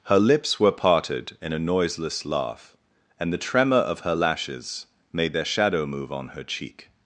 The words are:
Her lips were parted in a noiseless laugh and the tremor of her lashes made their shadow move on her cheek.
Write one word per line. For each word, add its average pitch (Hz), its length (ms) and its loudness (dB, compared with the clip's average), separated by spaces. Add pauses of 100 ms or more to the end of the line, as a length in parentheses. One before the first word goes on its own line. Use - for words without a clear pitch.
Her 98 140 6
lips 127 400 4
were 101 120 6
parted 78 680 0
in 82 120 -6
a 80 60 -2
noiseless 82 640 -2
laugh 69 460 -4 (480)
and 85 120 -2
the 87 60 -2
tremor 127 460 2
of 85 160 -4
her 85 160 -2
lashes 78 760 -4 (240)
made 82 240 -2
their 80 120 -2
shadow 92 420 0
move 69 240 -8
on 67 180 -10
her 71 140 -14
cheek. - 460 -12 (160)